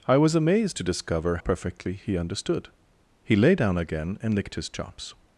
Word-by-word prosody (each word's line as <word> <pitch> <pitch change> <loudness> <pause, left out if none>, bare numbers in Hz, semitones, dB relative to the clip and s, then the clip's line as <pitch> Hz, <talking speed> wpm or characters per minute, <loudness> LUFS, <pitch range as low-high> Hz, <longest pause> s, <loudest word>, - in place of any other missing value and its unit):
I 130 +1 +7
was 155 +2 +6
amazed 175 +5 +3
to - - -3
discover 85 -1 -1
perfectly 90 +1 -4
he 100 0 -4
understood. 85 +3 -3 0.5
He - - +3
lay 165 - +7
down 100 - +1
again 85 +3 -4
and 110 -1 -1
licked 100 -2 -3
his - - -6
chops. - - -10
95 Hz, 180 wpm, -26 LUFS, 85-135 Hz, 0.5 s, I